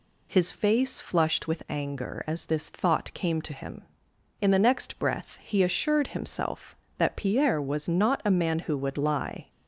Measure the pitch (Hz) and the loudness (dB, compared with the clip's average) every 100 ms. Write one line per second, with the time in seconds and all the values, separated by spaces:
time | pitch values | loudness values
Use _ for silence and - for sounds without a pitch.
0 | _ _ _ 185 175 - 208 226 262 - | _ _ _ 2 2 0 2 2 2 -2
1 | - 175 160 - - 160 - 147 143 143 | 0 2 2 0 -2 -4 -4 -4 -4 -6
2 | 80 - - 165 - 156 - - 180 156 | -6 -6 -4 -4 -2 -2 -2 -2 2 2
3 | - - 175 160 - 143 85 - - _ | -2 -4 -2 -2 -4 -8 -8 -10 -16 _
4 | _ _ _ _ 196 190 226 262 - - | _ _ _ _ 2 6 4 2 -4 -2
5 | 135 123 - - - 202 180 - - 302 | -2 -2 -8 -20 -2 0 2 0 0 0
6 | 277 - - - - - - - _ - | 0 -4 -4 -4 -4 -6 -12 -20 _ -2
7 | - - 196 226 285 156 139 147 - 175 | -2 0 0 2 2 0 0 -2 0 2
8 | 220 269 208 180 165 165 - 143 139 139 | 2 2 2 2 2 0 0 -2 0 0
9 | 147 147 71 50 - _ | 0 0 -2 -8 -12 _